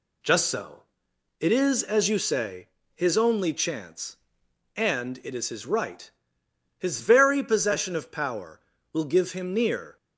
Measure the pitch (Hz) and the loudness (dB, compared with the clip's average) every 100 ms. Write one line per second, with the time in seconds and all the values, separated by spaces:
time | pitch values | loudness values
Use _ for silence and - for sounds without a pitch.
0 | _ _ - 175 - 113 82 73 _ _ | _ _ 0 2 2 -6 -8 -18 _ _
1 | _ _ _ _ 165 240 277 240 - 214 | _ _ _ _ 2 4 2 0 0 0
2 | 185 208 - 135 107 92 - _ _ - | 2 0 0 -2 -4 -8 -18 _ _ -2
3 | 175 185 233 220 180 147 - 131 87 82 | 0 2 2 2 0 -2 -4 -4 -12 -14
4 | - - _ _ _ _ _ - 220 131 | -14 -14 _ _ _ _ _ -2 -2 0
5 | 123 127 120 123 - 113 113 220 127 87 | -4 -8 -8 -8 -6 -8 -2 -2 -2 -10
6 | - _ _ _ _ _ _ _ 185 - | -20 _ _ _ _ _ _ _ -6 -4
7 | - 247 277 277 - 220 202 202 - 170 | 6 8 8 4 0 0 2 -2 -2 -6
8 | - - 143 110 85 78 _ _ _ 160 | -6 -6 -6 -6 -10 -18 _ _ _ -6
9 | 151 175 180 185 180 196 226 113 78 - | 2 2 2 -6 -4 0 0 -2 -6 -20
10 | _ | _